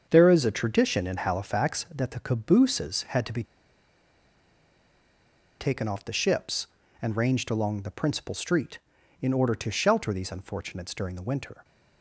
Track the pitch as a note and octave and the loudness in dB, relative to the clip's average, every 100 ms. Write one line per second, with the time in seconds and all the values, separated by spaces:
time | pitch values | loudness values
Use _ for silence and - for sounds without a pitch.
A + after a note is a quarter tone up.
0 | _ E3 F3 F3 B2 - A#2 A3 B3 G#2 | _ 8 10 8 4 0 0 2 2 0
1 | F2+ F#2 F#2+ F2+ - G#2 C#3+ - - C#3+ | -2 -2 -2 -2 -2 0 0 -4 -10 -6
2 | B2+ - - A#2+ - G#3 C4 - - - | -6 -6 -4 -4 4 6 6 0 -6 -8
3 | - B2+ A2 A#2 - _ _ _ _ _ | -2 -2 -2 -6 -8 _ _ _ _ _
4 | _ _ _ _ _ _ _ _ _ _ | _ _ _ _ _ _ _ _ _ _
5 | _ _ _ _ _ _ C#3+ B2 A2 G2 | _ _ _ _ _ _ -4 -2 -4 -4
6 | - F#2 - E3+ - - - _ _ _ | -6 -4 0 0 -2 -10 -10 _ _ _
7 | A#2 G#2+ B2 B2+ - A2 G#2 G#2 G2 - | -4 0 0 0 0 -2 -2 -4 -8 -4
8 | D3+ C#3+ - G2+ - F3 - - _ _ | -4 -2 -8 -10 -2 -2 -2 -14 _ _
9 | _ _ C3 C3 B2+ G#2+ A2+ - G3+ A3 | _ _ -2 0 0 0 -4 0 2 2
10 | - F#2+ F#2 F2 - F#2+ - F#2 E2+ - | 0 -4 -4 -10 -8 -8 -8 -12 -12 -8
11 | F#2 F2+ F#2 C#3 - - _ _ _ _ | -6 -6 -4 -6 -6 -18 _ _ _ _